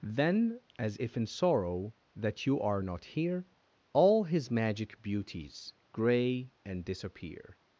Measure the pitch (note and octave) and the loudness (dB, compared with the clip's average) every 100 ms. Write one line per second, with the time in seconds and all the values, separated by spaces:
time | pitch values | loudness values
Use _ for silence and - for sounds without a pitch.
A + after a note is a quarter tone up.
0 | G#2 A2+ D#3 G3+ A#3 A#3 _ - A2 G2+ | -4 0 2 4 2 -2 _ -4 -4 -2
1 | A#2+ B2+ A2 - F3+ C3+ F2 F2+ G#2 - | -4 -2 -4 2 4 4 2 -2 -6 -10
2 | _ - G#2+ - - C#3 G#2 G2+ F#2+ F2 | _ -4 -2 0 0 2 2 0 -2 -6
3 | - - E3+ F3+ F3+ _ _ _ _ C#3 | -6 -2 -2 -2 -6 _ _ _ _ 4
4 | F#3 A3 F3 E3 A#2+ A#2 A2+ G#2 G#2+ - | 6 6 2 0 2 2 2 0 -6 -8
5 | G2+ G2+ G2 F2 D2 - - _ _ - | -4 -2 -4 -10 -12 -14 -18 _ _ 0
6 | A#2 A#2+ B2 B2+ B2+ _ G2+ F#2 F2 F#2 | 2 4 2 -2 -6 _ -8 -8 -6 -6
7 | G2 - E2+ - - - _ | -8 -10 -12 -12 -18 -20 _